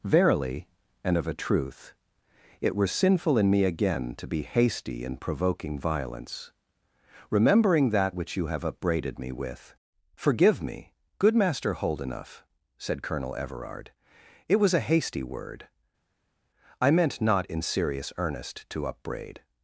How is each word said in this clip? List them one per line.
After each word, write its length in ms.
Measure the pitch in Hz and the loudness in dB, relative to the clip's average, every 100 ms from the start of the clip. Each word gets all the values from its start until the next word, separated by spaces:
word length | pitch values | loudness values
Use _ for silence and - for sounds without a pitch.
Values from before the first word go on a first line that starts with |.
Verily, 640 | 98 151 190 87 65 69 - _ _ _ | 4 4 6 4 0 -6 -10 _ _ _
and 120 | 95 | 0
of 120 | 85 78 | 0 0
a 60 | |
truth, 600 | 76 - 95 67 - - _ _ _ _ _ _ _ | -6 0 0 0 -10 -20 _ _ _ _ _ _ _
it 160 | 107 | -2
were 120 | 98 98 | 0 0
sinful 500 | - 185 185 - 127 | 2 2 2 2 2
in 140 | 98 | 4
me 120 | 101 | 4
again 520 | 95 85 101 76 62 | 2 2 0 0 -4
to 100 | 58 | -8
be 160 | 69 78 | -6 -4
hasty 640 | 73 120 120 - - 60 | -2 2 2 0 -8 -6
in 140 | 62 - | -6 -6
provoking 600 | - 73 92 87 76 73 | -6 -2 -2 -2 -6 -4
violence, 760 | 82 76 64 58 60 - - _ _ _ _ _ _ - - | -2 -2 -4 -8 -12 -14 -16 _ _ _ _ _ _ -20 -2
remembering 640 | 107 120 214 208 165 131 | 2 6 6 4 4 4
that 240 | 101 95 | 2 0
which 240 | 90 85 98 | -2 -4 -2
you 100 | 80 | -2
have 160 | 80 | -2
upbraided 560 | 80 - 90 82 67 64 | -4 -2 0 0 -2 -6
me 140 | 64 | -8
with", 420 | 64 65 62 - _ _ _ _ | -6 -8 -10 -16 _ _ _ _
"Forgive 480 | - 151 117 185 135 | -2 0 4 4 4
me, 300 | 71 55 - _ _ _ | -6 -8 -16 _ _ _
good 160 | 208 | 2
Master 380 | 226 190 143 110 | 4 2 0 -2
Holdenough," 720 | 87 92 73 67 55 50 - _ _ _ _ | 0 -2 -2 -4 -8 -10 -20 _ _ _ _
said 260 | - 73 | -6 -6
Colonel 320 | - 76 64 | -4 -4 -4
Everard, 560 | 55 67 62 55 50 57 _ _ _ - - - | -6 -8 -8 -10 -12 -14 _ _ _ -20 -20 0
"it 100 | 208 | 2
was 160 | 202 | 4
a 140 | 160 104 | 2 2
hasty 360 | 160 - 71 | 0 0 -6
word; 440 | 64 64 50 55 - _ _ _ _ _ _ _ _ _ _ _ | -6 -8 -10 -14 -18 _ _ _ _ _ _ _ _ _ _ _
I 80 | 131 | 4
meant 320 | 165 160 - | 4 2 2
not 240 | 110 98 87 | 2 2 0
in 140 | 82 | -4
serious 520 | - - 80 69 - - | -2 -2 0 -2 -6 -4
earnest 480 | 87 67 - - - | -4 -4 -10 -14 -10
to 180 | 80 69 | -6 -6
upbraid." 540 | - - 57 52 - _ _ | -6 -10 -8 -10 -16 _ _